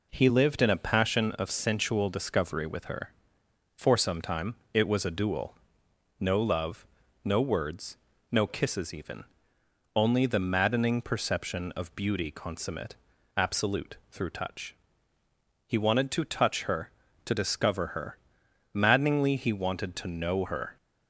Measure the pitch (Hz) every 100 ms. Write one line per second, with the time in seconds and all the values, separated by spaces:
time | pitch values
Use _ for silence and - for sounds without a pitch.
0 | _ - 131 120 143 143 117 92 - 110
1 | 110 120 110 - 98 - - 107 - 110
2 | 101 92 - 101 90 78 78 85 - -
3 | - _ _ _ _ _ _ - 139 117
4 | - 82 - 82 92 - _ 110 101 101
5 | 92 85 104 78 50 _ _ _ _ _
6 | _ _ 92 98 113 82 80 - - _
7 | _ _ 101 101 139 95 76 82 - -
8 | _ _ _ 113 104 - 135 - 82 78
9 | - 53 - _ _ _ _ _ _ 107
10 | 110 123 131 110 92 92 101 117 117 120
11 | - 113 - 90 - 90 90 - 87 -
12 | 101 98 78 - 87 82 - 82 - -
13 | _ _ _ - 92 - 101 98 - -
14 | _ - 87 - 90 - - _ _ _
15 | _ _ _ _ _ _ _ 113 107 113
16 | 135 - - - 117 - - 85 - _
17 | _ _ - 110 98 - 113 95 85 -
18 | - - _ _ _ _ _ 101 104 131
19 | 147 147 139 135 117 101 92 92 95 -
20 | 92 85 85 95 90 76 - - _ _